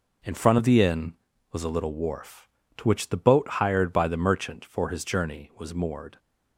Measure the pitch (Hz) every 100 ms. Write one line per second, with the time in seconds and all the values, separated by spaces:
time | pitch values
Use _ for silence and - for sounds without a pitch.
0 | _ _ - 90 117 117 117 120 92 82
1 | 82 - _ _ _ 82 82 82 80 78
2 | 82 69 - - _ _ _ - 113 101
3 | - 98 - 143 - - 101 95 92 90
4 | 85 85 90 92 - - - - 82 87
5 | - 95 82 73 - - 80 85 85 73
6 | 78 - _ _ _